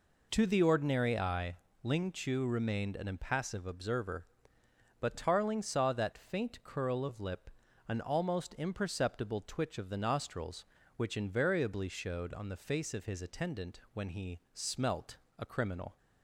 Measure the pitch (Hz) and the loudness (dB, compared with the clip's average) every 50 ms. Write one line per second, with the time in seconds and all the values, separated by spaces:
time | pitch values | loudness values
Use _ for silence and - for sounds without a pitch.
0 | _ _ _ _ _ _ - 214 220 190 208 190 170 160 160 151 143 147 135 127 | _ _ _ _ _ _ 4 4 6 6 8 8 8 8 8 6 6 4 4 6
1 | 123 120 120 104 95 92 90 87 90 87 87 - _ _ _ _ - 117 139 170 | 6 4 4 4 2 2 2 2 0 -2 -6 -8 _ _ _ _ 0 2 2 2
2 | 180 185 - - - 139 131 131 131 123 120 117 113 110 104 101 101 101 95 - | 2 0 -4 -4 -2 0 2 2 2 2 2 2 2 2 2 2 0 0 -2 -4
3 | 98 98 95 90 - - 127 135 - - - 98 90 92 90 90 92 104 120 127 | -4 -4 -4 -4 -2 0 0 0 0 -2 -6 -4 -6 -6 -8 -6 -2 0 0 0
4 | 107 95 87 85 82 _ _ _ _ - _ _ _ _ _ _ _ _ _ _ | 0 -2 -6 -6 -8 _ _ _ _ -20 _ _ _ _ _ _ _ _ _ _
5 | - 120 - - - 165 175 202 214 214 220 220 196 - - 143 131 131 127 117 | -2 -2 -2 0 2 4 4 4 2 2 -2 -2 -4 0 2 2 4 4 4 2
6 | 110 101 - - - - - 190 233 233 - - _ - - 143 131 127 123 127 | 0 -2 -2 -8 -10 -6 -4 -2 -2 -4 -6 -12 _ -8 -4 -2 0 0 0 0
7 | 131 139 120 110 101 95 92 - _ - - - _ _ _ _ _ - 113 113 | -2 -4 -6 -4 -4 -4 -4 -4 _ -18 -20 -20 _ _ _ _ _ -2 -2 -2
8 | - - 143 160 175 180 175 180 - - - - 151 185 185 - 208 175 - - | 0 0 0 2 2 2 0 0 -2 -6 -6 -4 -4 -4 -2 -2 -4 -4 0 2
9 | 131 117 - - 117 104 110 104 - - - - 160 - - - 98 92 101 98 | 2 0 2 -2 -4 -2 -2 -4 -4 -4 -2 -2 -2 -2 -2 -8 -6 -4 -2 0
10 | 104 113 135 147 - - - 90 82 85 85 - - _ _ _ - _ _ - | 2 2 2 2 0 -4 -6 -6 -6 -6 -8 -10 -16 _ _ _ -20 _ _ -2
11 | 120 110 - 107 104 98 92 120 139 180 196 175 135 107 98 98 95 92 - - | -2 0 0 -2 -2 0 2 2 2 4 4 2 2 0 0 -2 -2 -2 -4 -6
12 | - 95 87 87 87 87 - - 104 98 95 - - - 139 156 160 - - 104 | -4 -4 -2 -2 -4 -4 -6 -8 -6 -6 -8 -8 -4 -2 -2 -2 -2 -4 -6 -4
13 | - - 98 85 90 - - - 170 180 147 98 90 87 - - - - _ 107 | -4 -4 -4 -4 -6 -10 -6 -6 -4 -4 -4 -6 -6 -8 -10 -14 -20 -10 _ -4
14 | 101 95 87 101 95 90 87 - _ _ _ - - - - - 127 123 95 85 | -4 -4 -4 -4 -6 -6 -6 -8 _ _ _ -6 -6 -4 0 0 2 2 2 0
15 | - - - - _ _ _ - 113 - - - 120 101 90 87 90 95 - _ | -4 -12 -18 -20 _ _ _ -12 -12 -6 -2 -2 -2 -2 -2 -4 -8 -10 -12 _
16 | _ _ _ _ | _ _ _ _